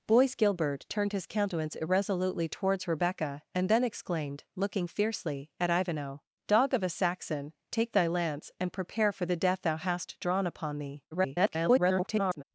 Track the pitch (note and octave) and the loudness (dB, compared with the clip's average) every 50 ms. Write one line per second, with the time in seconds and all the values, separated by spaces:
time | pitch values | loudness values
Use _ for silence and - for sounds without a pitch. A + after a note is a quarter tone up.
0 | _ - A3 A#3+ C4+ C4 - - G#3+ G#3 G3 E3+ D#3+ C#3+ C#3+ - - _ - G#3+ | _ 6 6 6 6 4 2 2 2 2 4 2 0 -2 -2 -4 -8 _ -2 -2
1 | G3+ G#3 - G3 - _ - G#3+ G3+ G3 F3 D#3+ D#3 D#3 - - D#3+ D#3+ F#3 F#3+ | 0 0 -2 -4 -6 _ -2 -2 -2 0 0 -2 -4 -4 -4 -6 0 2 2 2
2 | G3+ - G3 F3+ F#3 F#3 - F3 E3 D#3+ - - - F#3+ G3 F#3+ - - E3 D#3 | 2 0 0 0 0 0 0 0 -2 -2 -2 -2 0 0 0 0 0 -4 0 0
3 | F3+ F3 F3+ - D#3+ C#3+ C#3 D3 _ _ _ F3+ F#3 F3 G#3+ A#3+ B3 A#3 - - | 0 -2 0 -2 -4 -4 -4 -10 _ _ _ -2 2 2 2 2 2 0 -4 -8
4 | - - F3 D#3+ D3 C#3+ C#3 C#3+ _ _ _ F#3 F#3+ G#3 - G3 F3 E3+ - - | -6 -4 -2 -2 -2 -4 -6 -8 _ _ _ -4 -4 -2 0 -2 -4 -2 -2 -2
5 | G#3 A3 A3 - - D#3+ C#3+ C#3 C#3+ _ _ _ F3+ F3 E3+ F3+ F#3 F3 D#3+ D3+ | -2 -2 -2 -4 -4 -4 -4 -4 -8 _ _ _ -2 0 2 0 0 0 -2 -4
6 | C#3+ C#3 C#3 C#3+ _ _ _ _ _ - G#3 A3 C4 C4+ - A3 F#3+ F3+ - - | -4 -6 -8 -12 _ _ _ _ _ 2 4 4 4 4 2 0 0 -2 -2 0
7 | F#3+ F3 F3+ _ - - D#3+ C#3+ C#3+ D3+ - _ _ _ - A3+ A#3 A#3 - G3+ | 0 -2 -2 _ -4 -4 -4 -4 -4 -8 -12 _ _ _ -2 -2 -2 2 2 2
8 | F3 E3 E3+ F3 F3 E3 D3 - - - _ _ F#3 F3+ - - F3+ - - A3+ | 2 4 2 0 0 -2 -4 -4 -8 -14 _ _ -4 -4 -2 -6 -8 -6 -2 0
9 | G#3+ G#3 F#3+ - F3+ D#3+ F3+ E3 F#3+ F3+ F#3 - - F3 D#3 D#3+ D#3+ F#3 F3 F3 | 0 0 0 -2 0 0 0 2 2 0 0 2 0 -2 -2 0 -2 -2 -2 -4
10 | - - - _ - F3 F3+ G3 G3 F3 - - E3+ D3+ D3 D3 C#3+ C#3 C#3 D3 | -6 -12 -14 _ -2 0 0 0 0 -2 -4 -4 -6 -4 -4 -4 -6 -8 -8 -12
11 | _ _ D#3+ F3+ F#3 C3+ C#3 F3 F#3 - - E3 E3 E3+ B3 C4+ F3 F3+ F#3+ F#3+ | _ _ -2 -2 -2 0 2 0 0 2 2 0 2 4 4 4 4 2 2 0
12 | F#3 - - G#3 G3 F#3 F3 D#3 C3+ _ | -2 0 0 0 0 0 -2 -4 -8 _